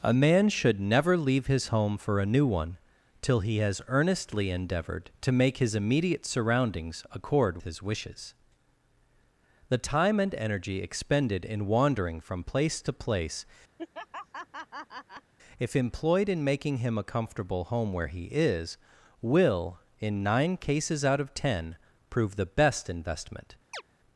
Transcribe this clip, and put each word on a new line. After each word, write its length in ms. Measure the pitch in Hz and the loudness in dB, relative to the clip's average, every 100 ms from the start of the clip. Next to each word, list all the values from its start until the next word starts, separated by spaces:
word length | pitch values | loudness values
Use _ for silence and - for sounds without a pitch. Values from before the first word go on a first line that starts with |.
A 100 | 113 | 4
man 340 | 123 147 180 208 | 6 6 6 4
should 300 | - 127 101 | 4 2 2
never 360 | 101 120 160 | 4 4 4
leave 300 | 180 135 135 | 2 4 2
his 220 | 127 135 - | 2 0 2
home 280 | 110 104 | 2 2
for 240 | 101 - 101 | 0 0 0
a 60 | |
new 220 | 98 127 143 | 4 4 4
one 300 | 90 78 90 _ _ _ _ | 2 -2 -8 _ _ _ _
till 200 | - 120 | 0 2
he 160 | 98 107 | 2 0
has 260 | 104 95 - | 0 -2 -2
earnestly 640 | 131 170 185 - 104 98 | 2 2 0 -2 -2 0
endeavored 640 | 90 90 87 - 85 - _ | -2 -2 -4 -4 -8 -10 _
to 100 | - | 0
make 260 | 127 131 - | 4 4 2
his 180 | 120 | 0
immediate 500 | 104 104 139 180 165 | 0 2 2 0 -2
surroundings 800 | - 131 113 120 120 87 80 - - | -2 -2 2 2 2 -2 -8 -10 -14
accord 480 | - - 147 107 85 | -14 0 2 2 0
his 200 | 87 80 | -10 -8
wishes. 520 | 95 110 - - - _ _ _ _ _ _ _ _ _ _ _ _ _ - | -6 -6 -8 -14 -18 _ _ _ _ _ _ _ _ _ _ _ _ _ -2
The 80 | 123 | -2
time 420 | - 147 185 214 | 0 2 4 2
and 140 | 196 | 0
energy 480 | - 110 101 95 95 | -2 -2 -2 -2 -4
expended 640 | 95 - - 143 127 95 92 | -4 -8 0 2 2 0 -2
in 200 | 104 101 | -4 2
wandering 540 | 113 143 117 87 80 | 4 4 2 -2 -4
from 240 | - 92 | -8 -8
place 380 | - 131 156 - | -4 0 0 -2
to 100 | - | -6
place, 540 | - - 101 80 - - - - _ 330 320 - 349 381 330 349 294 311 269 302 247 - 214 _ _ - - | -4 -2 0 -2 -6 -14 -20 -20 _ -14 -14 -14 -14 -14 -14 -12 -14 -14 -14 -14 -18 -18 -20 _ _ -20 -8
if 160 | 123 143 | -2 -2
employed 520 | 123 - 156 180 202 | -2 -2 0 2 0
in 160 | 175 | 0
making 340 | 139 143 151 135 | 0 -2 -2 -2
him 200 | 123 110 | -2 -2
a 60 | |
comfortable 640 | 98 120 113 - 95 92 87 | -2 -4 -4 -6 -4 -4 -2
home 260 | 120 110 | -2 -2
where 160 | 90 80 | -2 -4
he 160 | 87 | -6
is, 520 | 85 147 160 87 82 - _ - - _ | -6 0 0 0 -4 -12 _ -20 -20 _
will, 580 | 113 156 175 92 85 87 _ _ | 0 4 4 2 -4 -10 _ _
in 240 | 107 101 | -4 0
nine 320 | 101 117 160 185 | 2 2 0 -2
cases 480 | - 143 - 156 | -2 -2 -2 0
out 160 | 139 143 | 2 0
of 120 | 135 | -2
ten, 440 | - 143 92 80 82 _ _ _ | -2 -2 -2 -4 -12 _ _ _
prove 240 | 123 110 | 0 0
the 120 | 98 92 | 0 -2
best 440 | - 147 - - | 4 2 2 -8
investment. 640 | 85 82 82 - - - - _ - _ _ _ | -6 -6 -8 -8 -16 -16 -20 _ -18 _ _ _